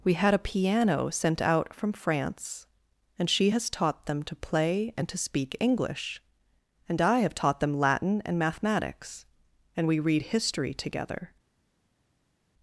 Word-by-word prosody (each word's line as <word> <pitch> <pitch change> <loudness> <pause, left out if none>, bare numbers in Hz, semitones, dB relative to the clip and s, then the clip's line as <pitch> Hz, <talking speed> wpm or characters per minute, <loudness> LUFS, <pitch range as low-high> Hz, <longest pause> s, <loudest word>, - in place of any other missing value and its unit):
We 185 -3 +4
had 200 +4 +4
a 200 - +5
piano 195 0 +1
sent 165 -1 0
out 165 -1 +2
from 215 -1 -2
France, 160 -8 -4 0.5
and 175 -1 0
she 195 +3 +5
has 235 +2 +1
taught 160 -9 -2
them 150 -2 -3
to 165 +2 -9
play 175 +9 -1
and 170 - -4
to 185 - -7
speak 140 -6 -3
English, 245 +3 -1 0.7
and 170 0 -1
I 230 +8 +5
have 190 -9 +1
taught 140 -2 +1
them 145 -1 0
Latin 170 +9 +2
and 175 - -1
mathematics, 165 +7 -2 0.5
and 165 -1 0
we 160 -1 +3
read 155 0 +2
history 225 0 -1
together. - - -7
170 Hz, 150 wpm, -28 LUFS, 160-205 Hz, 0.7 s, a